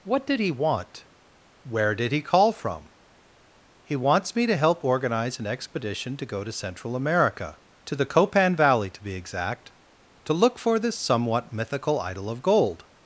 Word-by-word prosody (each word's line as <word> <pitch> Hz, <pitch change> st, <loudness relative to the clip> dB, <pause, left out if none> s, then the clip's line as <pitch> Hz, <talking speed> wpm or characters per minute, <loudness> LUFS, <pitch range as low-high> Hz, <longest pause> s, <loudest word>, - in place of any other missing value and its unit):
"What 265 Hz, +7 st, -1 dB
did 280 Hz, -2 st, 0 dB
he 200 Hz, -5 st, +1 dB
want? 150 Hz, +1 st, -3 dB, 0.6 s
Where 110 Hz, -3 st, 0 dB
did 120 Hz, +4 st, -2 dB
he 150 Hz, +1 st, 0 dB
call 190 Hz, +8 st, +5 dB
from?" 220 Hz, -, -8 dB, 0.9 s
"He 150 Hz, -, -5 dB
wants 145 Hz, -, +2 dB
me 235 Hz, 0 st, +2 dB
to 215 Hz, -4 st, +3 dB
help 165 Hz, +2 st, +2 dB
organize 125 Hz, -2 st, 0 dB
an 115 Hz, -, -8 dB
expedition 105 Hz, +5 st, -6 dB
to 140 Hz, -, -7 dB
go 100 Hz, -6 st, -7 dB
to 115 Hz, -, -8 dB
Central 110 Hz, +3 st, -7 dB
America 155 Hz, +7 st, 0 dB, 0.3 s
to 150 Hz, -, -5 dB
the 140 Hz, -1 st, 0 dB
Copan 185 Hz, +1 st, +4 dB
valley, 130 Hz, -, +4 dB
to 95 Hz, -, -18 dB
be 100 Hz, -1 st, -8 dB
exact 95 Hz, -1 st, -7 dB, 0.5 s
to 155 Hz, -, +1 dB
look 240 Hz, +9 st, +4 dB
for 230 Hz, -1 st, +1 dB
this 235 Hz, 0 st, -2 dB
somewhat 115 Hz, 0 st, 0 dB
mythical 140 Hz, +7 st, -2 dB
idol 95 Hz, +4 st, -7 dB
of 115 Hz, +2 st, -9 dB
gold. 205 Hz, +8 st, +2 dB
140 Hz, 175 wpm, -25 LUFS, 115-180 Hz, 0.9 s, call